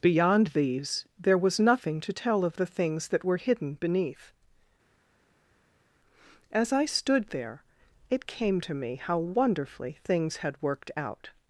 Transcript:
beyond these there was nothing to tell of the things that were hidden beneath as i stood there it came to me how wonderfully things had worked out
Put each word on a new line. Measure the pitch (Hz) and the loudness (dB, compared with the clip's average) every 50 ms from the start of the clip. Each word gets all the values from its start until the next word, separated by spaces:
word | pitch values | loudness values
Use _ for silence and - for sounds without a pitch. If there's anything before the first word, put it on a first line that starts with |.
beyond | - 175 170 165 170 180 202 214 220 | 4 4 4 6 4 4 4 4 4
these | 160 - 156 147 131 127 131 143 - - - - _ _ - | 2 2 0 0 0 -2 -4 -6 -6 -8 -8 -8 _ _ -2
there | 175 196 190 | 2 2 4
was | 180 180 190 185 - | 4 4 2 2 4
nothing | 214 233 247 254 - 165 156 156 | 4 4 4 2 0 -6 -6 -4
to | - - 190 | -6 -8 -8
tell | - - 247 214 202 180 | -4 -2 0 0 2 0
of | 170 - | -2 -2
the | - 180 | -4 -6
things | 175 - - 175 160 156 160 - - | -4 -2 -2 -2 -2 -2 -4 -4 -2
that | - 165 - | -2 -2 0
were | 185 180 | 0 -2
hidden | 175 - 254 240 - 151 139 147 - | -2 0 -2 -2 0 -2 -8 -6 -4
beneath | 175 170 175 190 180 135 135 - - - _ _ _ _ _ _ _ _ _ _ _ _ _ _ _ _ _ _ _ _ _ _ _ _ _ _ _ _ _ _ _ _ _ _ _ _ _ _ - - - _ _ _ | -2 0 0 0 -2 -2 -6 -12 -20 -20 _ _ _ _ _ _ _ _ _ _ _ _ _ _ _ _ _ _ _ _ _ _ _ _ _ _ _ _ _ _ _ _ _ _ _ _ _ _ -20 -20 -20 _ _ _
as | - 214 233 - | 0 0 0 2
i | 269 269 302 | 2 0 0
stood | 294 - - - - 269 269 208 - | 0 -2 -2 2 2 2 2 2 -2
there | - 139 120 110 120 - _ _ _ _ _ _ _ _ - _ | -6 -8 -6 -8 -10 -14 _ _ _ _ _ _ _ _ -4 _
it | 254 254 - | -4 -4 -4
came | - - - 233 202 190 180 | -10 -6 -2 0 0 0 0
to | - - | -2 -4
me | 151 139 131 117 123 | -6 -6 -4 -6 -8
how | 135 - - 170 170 | -8 -4 -2 -2 -2
wonderfully | 165 175 185 240 269 254 196 147 139 - - - 131 127 - - | -2 0 2 2 2 4 2 0 -2 -8 -8 -10 -10 -10 -10 -10
things | _ - 185 170 160 160 - | _ 0 0 2 2 -2 -4
had | - - 151 139 _ | -4 -6 -6 -4 _
worked | - 143 139 _ - - - | -2 -2 -2 _ -8 -10 -8
out | 151 147 117 - _ - - - _ _ | -6 -6 -6 -8 _ -16 -20 -20 _ _